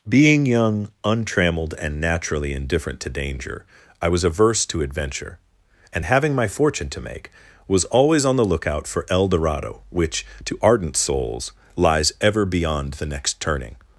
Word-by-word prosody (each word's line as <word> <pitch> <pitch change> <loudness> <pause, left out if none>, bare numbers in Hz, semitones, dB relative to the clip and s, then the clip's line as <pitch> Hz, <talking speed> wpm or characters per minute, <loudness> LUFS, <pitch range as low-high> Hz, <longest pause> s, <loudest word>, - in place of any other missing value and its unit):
Being 145 +3 +7
young, 110 -4 +1
untrammeled, 90 -7 0
and 75 -1 -5
naturally 80 -3 -2
indifferent 70 -1 -4
to - - -6
danger, 70 -2 -8 0.4
I 85 - +1
was 90 +1 +1
averse 105 +6 +3
to 85 - -4
adventure; 70 +3 -6 0.6
and - - -3
having 135 +3 +3
my 120 -4 +1
fortune 140 - 0
to - - -9
make, - - -13 0.4
was 95 -2 +3
always 145 +5 +4
on 130 -1 +2
the 115 - +4
lookout 85 -4 -2
for - - -4
El 95 +2 +3
Dorado, 80 -6 -2
which, 85 -2 -2 0.2
to - - -5
ardent - - +3
souls, 65 - -1 0.2
lies 80 -3 +3
ever 105 0 +3
beyond 80 -6 -2
the 75 - -7
next 70 -2 -3
turning. - - -4
90 Hz, 160 wpm, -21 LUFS, 75-110 Hz, 0.6 s, Being